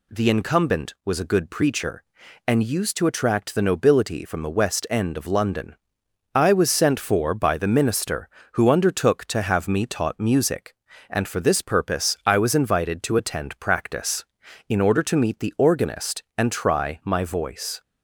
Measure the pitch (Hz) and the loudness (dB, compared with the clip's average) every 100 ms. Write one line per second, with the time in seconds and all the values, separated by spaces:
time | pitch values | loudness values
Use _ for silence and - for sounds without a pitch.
0 | _ 110 113 110 - 165 160 87 69 - | _ 0 2 2 0 0 2 -2 -4 -8
1 | - 87 87 101 80 - 147 - 82 - | -6 -4 0 0 0 -2 0 0 -8 -10
2 | _ _ - - - 117 113 156 214 - | _ _ -20 -8 0 0 0 -2 -4 0
3 | 165 - 123 104 - - 101 87 139 143 | -2 0 0 0 -2 -2 0 4 4 4
4 | 107 80 - 82 78 87 98 - - 117 | 2 -6 -8 -8 -4 0 0 -2 -4 -2
5 | 90 80 80 101 101 80 - - _ _ | -2 -4 -2 0 0 -4 -10 -18 _ _
6 | _ _ _ 131 165 196 165 - 156 131 | _ _ _ 2 4 4 2 4 2 2
7 | - 95 76 104 80 76 98 127 139 - | 0 0 0 0 0 0 2 2 2 0
8 | - 69 - - - - 117 156 185 170 | -4 -6 -8 -20 -8 2 4 6 2 2
9 | 123 - - 113 98 90 92 98 104 - | 0 0 -4 -4 0 0 0 -2 -2 -4
10 | 78 - 110 135 - - - _ _ - | -4 -2 0 2 0 -6 -10 _ _ -20
11 | _ 98 95 92 101 190 - 95 - 76 | _ -6 -4 -2 0 0 0 -2 0 -4
12 | - - - 101 117 151 127 92 82 85 | -4 -2 0 2 2 0 2 0 -2 -6
13 | - 113 - 82 69 - - 85 - 62 | -2 -2 -2 -8 -10 -8 -2 -2 -2 -8
14 | - - - _ - - _ 104 98 120 | -6 -6 -10 _ -20 -20 _ 2 4 2
15 | 160 160 113 - 107 - 147 160 95 - | 2 0 0 -2 -8 2 2 4 -2 -4
16 | - - _ - 117 - 101 76 71 80 | -8 -10 _ -2 -2 0 0 0 -2 -6
17 | 98 92 87 92 73 - - - _ _ | -4 -2 -2 -4 -6 -8 -10 -12 _ _